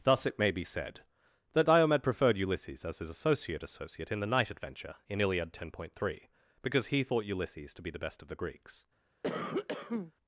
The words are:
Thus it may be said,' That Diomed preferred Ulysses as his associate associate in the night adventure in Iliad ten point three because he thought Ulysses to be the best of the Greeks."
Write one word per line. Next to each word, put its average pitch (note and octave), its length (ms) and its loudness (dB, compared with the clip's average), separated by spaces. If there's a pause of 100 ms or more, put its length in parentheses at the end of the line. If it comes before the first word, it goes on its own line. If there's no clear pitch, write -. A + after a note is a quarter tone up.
Thus C3 220 6
it - 140 -2
may G#2 120 6
be F2 120 -4
said,' - 380 -6 (520)
That D#3 140 4
Diomed D#3+ 360 6
preferred B2 340 4
Ulysses F#2 480 -2
as E2 140 -6
his E2 100 -6
associate E2+ 540 0
associate - 480 -8
in G#2 100 -2
the G2+ 60 -2
night A#2+ 240 2
adventure - 440 -12 (120)
in G2+ 120 -4
Iliad F#2 340 2
ten E2 180 -10
point - 240 -12
three - 340 -4 (320)
because - 260 0
he C#3 160 0
thought A#2 220 0
Ulysses F2 480 -4
to F2 100 -16
be E2 80 -6
the D#2 80 -10
best D#2+ 220 -8
of D2+ 80 -18
the D#2+ 60 -8
Greeks." - 500 -10 (1400)